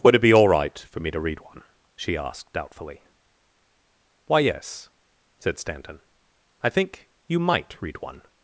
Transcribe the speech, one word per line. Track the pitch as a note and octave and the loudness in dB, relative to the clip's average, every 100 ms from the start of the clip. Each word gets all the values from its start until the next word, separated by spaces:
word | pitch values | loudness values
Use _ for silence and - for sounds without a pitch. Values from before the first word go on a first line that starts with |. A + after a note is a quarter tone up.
"Would | B2 | 6
it | A#2+ | 6
be | A2+ | 6
all | A2 G#2 | 6 6
right | D#2 D2 - | 4 0 -8
for | - - | -16 -10
me | D#2+ | -8
to | D#2 | -6
read | D#2+ D#2 | -6 -8
one?" | - - - _ _ | -16 -20 -20 _ _
she | - - D#2+ | -12 -8 -6
asked | C#2 - - | -8 -12 -12
doubtfully. | E2 C#2+ - D#2+ C#2+ _ _ _ _ _ _ _ _ _ _ _ _ | -10 -10 -14 -16 -18 _ _ _ _ _ _ _ _ _ _ _ _
"Why, | - D#3 | -2 0
yes," | C3+ C#2+ - - - _ _ _ _ _ | 0 -2 -12 -18 -20 _ _ _ _ _
said | - D#2 | -6 -6
Stanton. | - D2+ C#2 D#2 _ _ _ _ _ _ | -10 -12 -16 -20 _ _ _ _ _ _
"I | A#2+ | -2
think | F#3+ F#3+ - _ _ - | -2 -4 -8 _ _ -6
you | E3+ | -2
might | F3 B2+ - - | 0 -2 -6 -12
read | E2 - | -12 -10
one." | C2 C2 _ _ | -14 -16 _ _